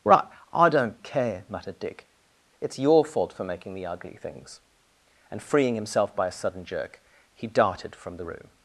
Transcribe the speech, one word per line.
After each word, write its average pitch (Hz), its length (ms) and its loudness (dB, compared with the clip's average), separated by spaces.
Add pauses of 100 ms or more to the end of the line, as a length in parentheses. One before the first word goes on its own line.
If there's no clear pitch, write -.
"Right, 196 220 8 (280)
I 165 160 6
don't 131 340 0
care," 117 460 -4
muttered 95 300 -10
Dick, - 280 -10 (540)
"it's - 180 -8
your 147 260 6
fault 98 280 -4
for 101 120 -8
making 92 300 -8
the 92 120 -8
ugly 87 300 -10
things." - 440 -16 (720)
And 107 120 -10
freeing 131 320 2
himself - 400 0
by 95 120 0
a 90 60 -4
sudden 92 320 -6
jerk, - 360 -8 (340)
he - 120 -10
darted 104 480 0
from 87 220 -12
the 90 80 -10
room. - 280 -12 (160)